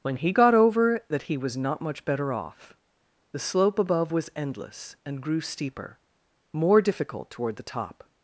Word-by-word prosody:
When 135 -1 -3
he 165 +7 0
got 240 +1 +8
over 230 0 +5
that 145 -4 -3
he 155 - -4
was 130 -2 -5
not 135 +3 -3
much 155 -3 -7
better 140 -2 -1
off. - - -10 0.6
The - - -7
slope 195 +2 +1
above 165 -4 +1
was 165 -1 -2
endless 145 -3 -9
and 140 -2 -8
grew 155 +2 -2
steeper, 145 -4 -8 0.5
more 180 +8 +6
difficult 190 -7 -4
toward 115 -3 -6
the - - -13
top. - - -9
155 Hz, 175 wpm, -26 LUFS, 135-195 Hz, 0.6 s, got